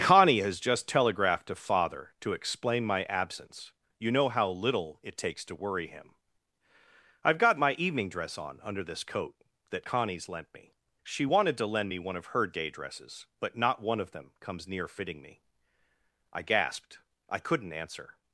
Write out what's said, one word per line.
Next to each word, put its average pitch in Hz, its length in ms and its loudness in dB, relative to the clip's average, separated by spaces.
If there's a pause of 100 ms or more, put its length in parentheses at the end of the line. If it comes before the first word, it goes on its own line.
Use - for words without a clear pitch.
Connie 175 380 8
has 95 200 0
just - 280 0
telegraphed 101 580 4
to 98 100 -6
father 82 640 0
to 107 120 -2
explain 120 520 -2
my 95 180 0
absence - 680 -6 (280)
you 113 120 -2
know 135 180 4
how 113 200 2
little 92 540 -2
it - 120 -12
takes - 300 -6
to 87 100 -10
worry 90 300 -4
him. - 300 -18 (1080)
I've 160 140 4
got 226 220 6
my 143 140 4
evening 143 360 -2
dress 82 260 -6
on 71 280 -10
under 98 200 -6
this 87 200 -8
coat - 320 -6 (340)
that 92 160 -8
Connie's 107 460 -4
lent 82 260 -10
me. - 160 -20 (320)
She - 240 -4
wanted 165 320 4
to 113 100 -2
lend 107 220 -2
me 92 120 -6
one 90 180 -6
of 85 100 -8
her 120 180 0
day 82 240 -6
dresses, - 580 -14 (120)
but - 180 -6
not 117 240 0
one 107 200 0
of 87 100 -6
them 69 300 -16
comes 87 260 -10
near 92 220 -6
fitting 85 320 -8
me." - 220 -20 (920)
I 87 100 -6
gasped. - 560 0 (300)
I 98 100 -4
couldn't 113 320 -2
answer. 80 460 -12 (160)